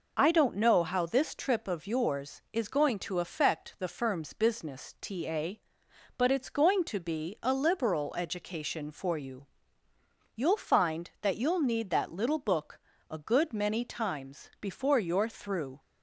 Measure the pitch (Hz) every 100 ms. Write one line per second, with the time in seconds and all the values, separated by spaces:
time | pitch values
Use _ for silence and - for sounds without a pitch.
0 | _ - 277 330 269 196 226 196 165 185
1 | 170 247 320 - - 226 196 165 190 247
2 | 202 139 143 - _ 226 208 285 294 208
3 | - 180 170 - 277 165 - - 185 -
4 | 233 180 156 - 226 220 160 135 - -
5 | - 185 147 160 160 214 _ _ _ -
6 | - - 247 269 - - 320 403 330 202
7 | 170 160 160 208 254 262 294 370 233 160
8 | 147 - 175 180 - 170 151 165 147 -
9 | 185 160 135 131 139 _ _ _ _ _
10 | _ _ _ - 277 427 - 240 170 160
11 | 170 _ 208 180 269 359 262 226 202 160
12 | 92 180 240 302 220 165 - - _ _
13 | _ 156 - 247 330 208 208 220 240 -
14 | 214 151 135 139 - _ 208 - 269 269
15 | 175 180 220 - 202 190 135 135 _ _